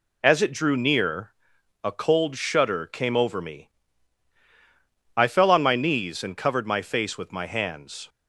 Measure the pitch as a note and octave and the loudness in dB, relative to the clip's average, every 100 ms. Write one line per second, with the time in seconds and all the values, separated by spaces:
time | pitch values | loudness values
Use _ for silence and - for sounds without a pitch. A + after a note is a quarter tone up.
0 | _ _ C3 D3+ - C#3 D#3 C3+ B2+ C#3 | _ _ 4 4 2 0 0 2 2 2
1 | F2+ D#2+ A2+ _ _ _ _ _ G#2 - | 0 -4 -10 _ _ _ _ _ -8 -4
2 | - D#3+ D#3+ C3+ - D#3+ B2+ F2+ E2 - | 2 2 0 -4 -2 0 2 -2 -6 -6
3 | B2+ A#2+ A#2+ G2+ D#2+ D2 - _ _ _ | -2 0 0 -2 -8 -14 -20 _ _ _
4 | _ _ _ _ _ _ _ _ _ _ | _ _ _ _ _ _ _ _ _ _
5 | _ - A#2+ - F#3+ F3 C#3 B2 D#3 C3 | _ 0 2 4 6 6 4 2 0 -2
6 | F#2 - G2 F2+ C#3 B2+ G#2+ G#2 G2 B2 | -4 -8 -10 -2 -2 -2 -2 -4 -2 -4
7 | G#2+ - F2+ F#2 E2 A2+ G2 D2+ C#2+ - | -4 -6 -10 -8 -6 -4 -6 -8 -14 -16
8 | - _ | -18 _